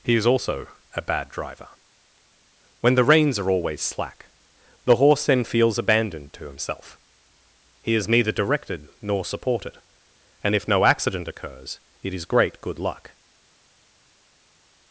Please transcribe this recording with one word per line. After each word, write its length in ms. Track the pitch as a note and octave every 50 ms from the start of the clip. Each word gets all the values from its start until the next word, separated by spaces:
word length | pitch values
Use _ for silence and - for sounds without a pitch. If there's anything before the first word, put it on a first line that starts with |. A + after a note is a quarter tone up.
| _
He 120 | - A#2
is 100 | A2+ G2+
also 420 | A#2 C3 B2+ - - D#2 C2+ - - - _ _ _ -
a 60 | -
bad 280 | E2+ - D#2+ D2+ C#2+ -
driver 380 | - - D2+ C2+ C2 - - - - _ _ _ _ _ _ _ _ _ _ _ _ _ _ _ _ _ _ _ _ _
when 160 | - A#2+ B2+
the 80 | B2 A#2+
reins 340 | B2+ D3+ D#3+ D3+ D3 A#2
are 140 | G2+ F#2 F#2+
always 280 | F#2+ F2+ E2+ E2 D2+ C#2+
slack; 520 | - - - - E2+ C2+ - _ - _ _ _ _ _ _ _ _ _ _ _ _
the 100 | B2+ A#2+
horse 320 | G#2+ C3+ D3 D3 - -
then 160 | - C3+ B2+ A#2
feels 340 | - - A#2 A#2 A#2 G#2
abandoned 560 | B2 G#2+ G#2 G#2+ A2 A2+ G#2 E2+ D#2 D2 C#2+ -
to 140 | - D#2
himself; 520 | C#2+ C#2 D2 - - D#2 - - - - _ _ _ _ _ _ _ _ _ _ _ _ _ _ _ _ _ _
he 100 | A2 A2+
is 160 | A2 F#2+ F#2
neither 220 | A2+ A#2+ A2 G#2+
directed 560 | G2+ - G2+ G#2+ C#3+ C#3+ - - F#2+ D#2+ D2+ - _ _
nor 240 | - G2+ G2+ G2 F2+
supported, 540 | - - - - C3 B2 A2 - - - - _ _ _ _ _ _ _ _ _ _ _ _ -
and 120 | G#2 G#2
if 120 | G2+ -
no 180 | - G#2 F#2+ G2
accident 420 | A#2 D3 - - B2+ G2 F2+ F2
occurs, 540 | - - - - D2 C2 C2 C2+ - - - _ _ _ _
it 140 | - G2 F2+
is 100 | F2+ E2
great 360 | _ A#2+ B2 G#2+ F2 - -
good 180 | - F2+ E2 D2+
luck. 320 | F2+ F#2 - - _ - _ _ _ _ _ _ _ _ _ _ _ _ _ _ _ _ _ _ _ _ _ _ _ _ _ _ _ _ _ _ _ _ _ _ _ _